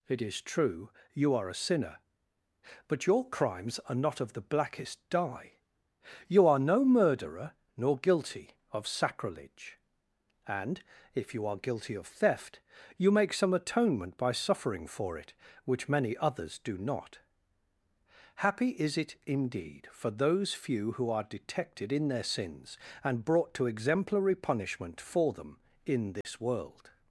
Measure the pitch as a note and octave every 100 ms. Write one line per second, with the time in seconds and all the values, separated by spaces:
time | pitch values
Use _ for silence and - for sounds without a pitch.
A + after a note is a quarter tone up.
0 | _ B2+ G#2+ - - - C#3 E2 G2+ -
1 | - D3 C#3+ B2 F#2 - - E3+ F2 -
2 | _ _ _ _ _ _ - - _ D3+
3 | - A3+ B3+ - C3 F#2 A2 - - B2
4 | D3 - A#2 A#2 - D3 D3 - D#3 -
5 | _ F3 E3+ - - _ _ _ _ _
6 | - - - F#3+ E3+ C#3 C#3 G#3+ C4+ B3
7 | F3+ C3+ D#2 E2 D3 _ _ - B2+ C3+
8 | F3+ E3+ - B2+ - _ _ G#2+ - -
9 | C#3+ - G#2+ D2+ C#2+ - - - _ _
10 | _ _ _ _ - G2+ G#2 F#3 - -
11 | - - G#2 A2+ G#2 G2+ - A2+ - G#2
12 | - - G#3 - - - _ - - -
13 | F#3 G#3 G3+ - F#3+ F3+ - - A#3 A#2+
14 | F2+ - B2 A#2+ - F#3+ C3+ F2+ D#2 -
15 | F#2+ D#2+ - - - - - B2+ - C#3+
16 | A#2+ - D#3 B2+ E2 - - F#2+ G#2+ A2+
17 | - - _ _ _ _ _ _ _ _
18 | _ - - - G3+ G3+ B3+ - D#3 E3
19 | D#3 - - C#3 B2+ A2+ D#2+ C#2+ - -
20 | A#2+ G#2 C#3+ F#3 G3+ - - A#2 G#2 A2+
21 | A#2 A2 G#2+ G#2 - - - - G2+ C#3+
22 | D3+ B2 - - F#2 C#2+ C2 - - -
23 | C#3 A#2+ G#2+ E3 - - B2 G#2+ A#2 F3
24 | F#3+ G#3 G3 F#3 - A#2+ F#2 - F2+ E2
25 | - F3 D#3 F#2 D2+ C#2 _ _ - C3
26 | G#2 F#2 - - A#2 A#2 C#2 - - _
27 | _